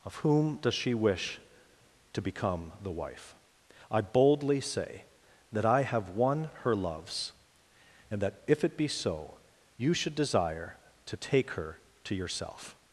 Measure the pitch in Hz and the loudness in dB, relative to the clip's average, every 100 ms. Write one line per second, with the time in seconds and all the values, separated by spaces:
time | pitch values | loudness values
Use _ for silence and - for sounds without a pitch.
0 | 98 - 156 151 156 143 120 - 127 117 | -12 0 4 6 4 2 0 0 0 4
1 | 107 92 - - - - _ _ _ _ | 4 4 -4 -10 -18 -20 _ _ _ _
2 | _ - 98 - 101 87 85 - 98 82 | _ -4 -4 -2 -2 -2 -8 -10 -8 -6
3 | 71 62 - - _ _ _ - - 110 | -8 -10 -20 -20 _ _ _ -20 -2 0
4 | 101 127 139 147 139 143 - - 87 - | 2 6 6 6 2 0 0 -4 -6 -10
5 | - _ _ _ _ 110 110 131 131 117 | -18 _ _ _ _ 0 4 4 2 -2
6 | 92 95 127 147 156 - 127 107 90 80 | -4 0 0 0 -6 -6 -2 0 -2 -6
7 | 85 - - - _ _ _ _ - - | -10 -8 -10 -12 _ _ _ _ -20 -20
8 | - 104 98 - - 151 165 - 147 - | -10 -4 -4 -4 2 2 2 0 -4 -2
9 | 104 78 73 - _ _ _ - 131 175 | -4 -4 -10 -16 _ _ _ -2 0 0
10 | 165 151 143 - 85 80 85 - - _ | -2 -2 2 2 2 -4 -10 -16 -20 _
11 | - 107 - 135 - - 78 - _ _ | -14 -12 2 2 2 -6 -8 -12 _ _
12 | - 95 90 - - - - - _ | -6 -6 -4 -6 -8 -12 -18 -20 _